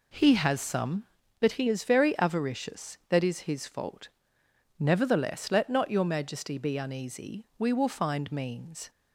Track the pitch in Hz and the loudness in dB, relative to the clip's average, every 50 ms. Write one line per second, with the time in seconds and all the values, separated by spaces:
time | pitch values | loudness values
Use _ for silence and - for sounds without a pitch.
0 | _ _ - - 302 294 262 196 151 143 139 135 - - - 127 120 127 165 202 | _ _ -2 4 6 6 6 6 4 2 0 0 -2 -4 -2 -2 -2 -2 -4 -4
1 | - _ _ _ _ _ _ _ 233 220 - - 262 240 220 190 - - 247 254 | -6 _ _ _ _ _ _ _ 2 2 2 2 0 0 0 0 2 4 6 6
2 | 285 302 - - - 170 165 170 147 135 123 - - - - - - - - _ | 6 4 4 2 0 2 2 0 -2 -2 -4 -6 -10 -12 -12 -12 -16 -16 -16 _
3 | _ _ 180 175 175 180 170 - - - 151 135 - - _ - - - - - | _ _ 2 4 4 2 -2 -2 -4 -6 -6 -6 -6 -10 _ -8 -8 -8 -10 -14
4 | - - _ _ _ _ _ _ _ _ _ _ _ _ _ - 147 147 170 180 | -20 -20 _ _ _ _ _ _ _ _ _ _ _ _ _ -2 2 2 4 2
5 | 262 254 240 160 131 - - - - - 190 202 214 - 247 262 240 - 214 196 | 4 2 2 0 0 -2 -6 -8 -4 0 0 0 2 2 0 0 0 2 0 0
6 | 185 175 165 151 143 - 156 139 - - 143 131 131 147 139 139 135 135 131 131 | 0 0 -2 -2 -4 -6 -8 -10 -8 -8 -8 -4 -4 -4 -4 -4 -6 -6 -8 -8
7 | 127 127 - - 98 101 - 202 226 _ _ _ 220 240 247 247 277 254 - - | -8 -10 -10 -12 -12 -12 -12 -12 -14 _ _ _ 0 0 2 2 0 0 0 -2
8 | 185 151 143 143 147 131 147 143 131 127 120 120 127 165 160 - - - _ _ | 0 0 0 -2 -4 -4 -4 -4 -4 -6 -8 -10 -12 -14 -14 -16 -16 -18 _ _
9 | _ _ | _ _